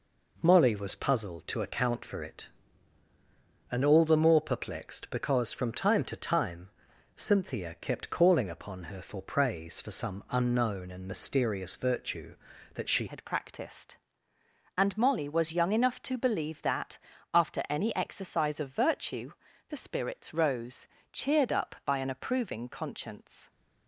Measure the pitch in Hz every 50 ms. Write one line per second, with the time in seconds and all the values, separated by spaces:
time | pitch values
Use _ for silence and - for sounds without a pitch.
0 | _ _ _ _ _ _ _ - - 165 185 180 143 120 107 98 101 98 - -
1 | - - 135 117 107 95 85 82 - - - 113 101 - - - 131 123 117 -
2 | - - - 87 78 - - - - - - _ _ _ _ _ _ _ _ _
3 | _ _ _ _ _ _ _ _ _ _ _ _ _ _ - 123 135 147 151 165
4 | 165 151 160 151 156 165 165 156 - - 127 - - - 87 78 - - - -
5 | - - - 120 - - 139 127 120 - - - 131 117 110 - - 196 226 185
6 | 127 - 120 - - - 175 165 123 90 85 85 90 - _ _ _ _ _ _
7 | _ _ _ - - - 208 202 170 - - 104 87 82 82 _ - - 123 -
8 | - - - - 170 185 180 143 107 90 82 - - 107 95 92 85 78 101 92
9 | - - - 98 - - - 147 139 127 95 80 82 80 - - - 107 95 -
10 | - 95 92 98 - - - 123 123 123 120 123 120 110 104 95 90 90 92 92
11 | 92 92 110 - - - - 135 127 113 104 95 92 87 - - - 127 123 -
12 | - - - 85 76 - - _ - - - - - - - - 113 - - -
13 | 113 98 - - _ - - - - - - - - - - - - - - _
14 | _ _ _ _ _ _ _ _ _ _ _ _ _ _ _ - 196 202 175 214
15 | 226 269 277 214 147 143 147 165 165 156 160 170 170 185 208 226 247 254 - -
16 | - - 262 240 262 254 226 170 151 156 156 - - 139 127 143 - _ - -
17 | _ - - - - _ - 170 160 - - 147 - - 151 147 190 233 - 190
18 | 170 - - - 196 - - 170 156 151 151 - 147 131 - - 240 320 - -
19 | - - - 117 117 143 - _ _ _ _ _ _ _ 302 - - - - 147
20 | 123 123 - _ - - - 156 165 147 131 120 117 123 - - - _ _ _
21 | _ _ - - - 277 302 311 269 202 143 107 - _ - - _ - 139 135
22 | 135 135 131 _ - - 254 262 233 - 120 113 120 127 - - 165 147 139 -
23 | - - 104 101 - - - - - - _ _ _ _ _ _ _